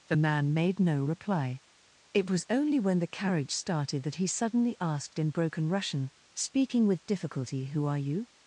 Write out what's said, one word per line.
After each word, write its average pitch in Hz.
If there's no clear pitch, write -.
The 160
man 151
made 175
no 151
reply. 143
It 190
was 180
only 285
when 190
the 170
carriage 180
started, 147
that 143
he 185
suddenly 240
asked 156
in 156
broken 160
Russian, 160
speaking 247
with 185
difficulty: 139
"Who 147
are 143
you?" 147